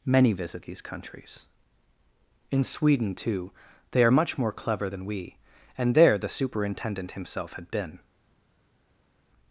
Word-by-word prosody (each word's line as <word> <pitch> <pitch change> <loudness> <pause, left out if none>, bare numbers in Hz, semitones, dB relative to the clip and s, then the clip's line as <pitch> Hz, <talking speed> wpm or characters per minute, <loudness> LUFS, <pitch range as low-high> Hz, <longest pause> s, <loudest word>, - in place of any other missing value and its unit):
Many 130 -3 +6
visit 90 -3 -7
these - - -10
countries. - - -11 1.0
In 135 0 +3
Sweden, 130 -9 +2
too, 95 -4 -4 0.4
they 125 - +5
are 115 - +6
much 155 +3 +3
more 110 -4 0
clever 105 -3 -3
than 95 -1 -7
we, 100 -3 -7 0.4
and 120 -1 +1
there 155 -10 +8
the - - -4
superintendent 105 -6 -3
himself 95 -3 -6
had 90 -1 -12
been. 100 -8 -5
105 Hz, 135 wpm, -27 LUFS, 95-130 Hz, 1.0 s, there